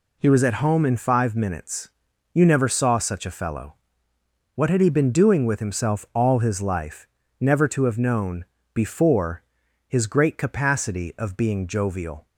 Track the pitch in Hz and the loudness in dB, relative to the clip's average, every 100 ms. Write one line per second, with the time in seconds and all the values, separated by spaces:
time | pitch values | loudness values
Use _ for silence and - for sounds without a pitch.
0 | _ _ 147 135 127 104 143 160 147 120 | _ _ 4 4 2 0 0 2 0 -2
1 | - 123 127 110 104 82 - - - _ | 0 0 0 -2 -4 -6 -10 -12 -12 _
2 | _ _ _ 165 175 147 127 - 127 117 | _ _ _ 4 6 6 2 0 0 0
3 | - 98 92 - 85 71 71 _ _ _ | -2 -6 -8 -8 -8 -8 -12 _ _ _
4 | _ _ _ _ _ - 147 185 185 147 | _ _ _ _ _ -4 0 2 2 2
5 | 135 120 214 185 117 104 104 - 117 104 | 2 4 4 4 0 -2 -4 -4 -2 -4
6 | - 117 127 127 117 95 98 87 78 - | -4 0 2 2 0 -2 -2 -4 -4 -14
7 | _ _ _ _ 127 143 151 - 127 107 | _ _ _ _ 0 2 0 0 -2 0
8 | 123 117 95 87 87 _ _ - 107 - | 0 0 -2 -6 -10 _ _ -4 -4 2
9 | 165 117 85 82 _ _ _ _ _ 127 | 2 4 0 -6 _ _ _ _ _ -4
10 | 110 139 156 - 139 123 139 139 - 90 | 0 0 0 0 -6 -2 -2 -2 -4 -6
11 | 85 - 110 92 113 98 92 107 101 90 | -8 -8 -8 -2 -2 -2 -4 -2 -2 -4
12 | 82 73 _ | -10 -12 _